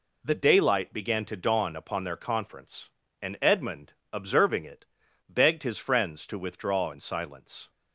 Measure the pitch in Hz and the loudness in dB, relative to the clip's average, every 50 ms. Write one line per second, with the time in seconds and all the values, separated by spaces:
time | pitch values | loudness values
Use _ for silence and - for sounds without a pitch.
0 | _ _ _ _ - 131 151 95 - 143 175 196 165 131 101 98 95 - - 110 | _ _ _ _ -2 -2 -2 4 6 6 6 8 6 6 4 2 0 -4 -8 -6
1 | 98 113 113 110 107 - 110 92 90 117 113 113 101 85 80 80 - - 104 95 | -2 -2 -2 -2 -2 -4 -8 -2 2 2 4 4 2 0 -2 -8 -6 -4 -4 -4
2 | 92 90 85 - - - 113 113 101 - - 67 65 - - - - - _ _ | -2 -4 -6 -6 -2 -2 -2 -2 -2 -6 -14 -18 -18 -14 -16 -16 -16 -16 _ _
3 | _ _ _ _ 101 95 101 - - 156 208 190 147 104 82 71 73 - _ _ | _ _ _ _ -8 -8 -6 0 2 2 2 2 0 -8 -8 -8 -14 -20 _ _
4 | _ _ - 104 95 101 120 151 196 185 120 92 78 71 69 _ - _ _ _ | _ _ -8 -8 -6 2 2 2 4 4 0 -4 -4 -8 -16 _ -20 _ _ _
5 | _ _ _ _ _ _ - 120 131 156 165 151 - 127 107 - - - 131 120 | _ _ _ _ _ _ 2 4 4 4 4 2 -4 -4 -4 -4 -2 0 2 2
6 | 104 85 78 76 - - 110 95 90 90 - - - 101 98 95 90 80 71 71 | 2 0 -4 -12 -10 -8 -6 -4 -6 -6 -6 -4 -2 0 2 2 0 -2 -4 -10
7 | - - - 85 85 73 71 69 73 - - - - _ _ _ _ _ | -8 -6 -6 -6 -6 -8 -10 -18 _ -18 -16 -16 -16 _ _ _ _ _